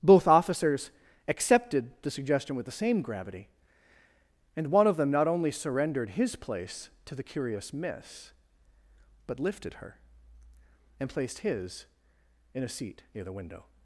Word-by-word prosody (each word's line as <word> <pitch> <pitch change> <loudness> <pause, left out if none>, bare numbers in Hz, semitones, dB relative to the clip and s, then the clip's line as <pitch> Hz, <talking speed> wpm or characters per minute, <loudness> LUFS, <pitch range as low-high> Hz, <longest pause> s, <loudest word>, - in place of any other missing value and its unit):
Both 190 -3 +10
officers 160 -3 +5 0.4
accepted 235 - +3
the 145 - -5
suggestion 140 0 -1
with 120 - -6
the 130 - -12
same 220 - 0
gravity, 100 - -10 1.1
and 160 -1 -4
one 205 +8 +7
of 205 -5 +3
them 145 -2 +2
not 145 +2 +4
only 165 -2 +1
surrendered 140 -3 -2
his 245 +2 -1
place - - -9 0.2
to - - -12
the - - -8
curious 120 - -6
Miss - - -9 1.0
but - - -7
lifted - - -5
her - - -17 1.0
and 135 -1 -5
placed 130 -3 -5
his 90 0 -5 0.7
in 130 - -5
a 125 - -5
seat - - -10
near 105 - -10
the 95 - -11
window. 95 -3 -13
145 Hz, 145 wpm, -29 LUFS, 120-170 Hz, 1.1 s, Both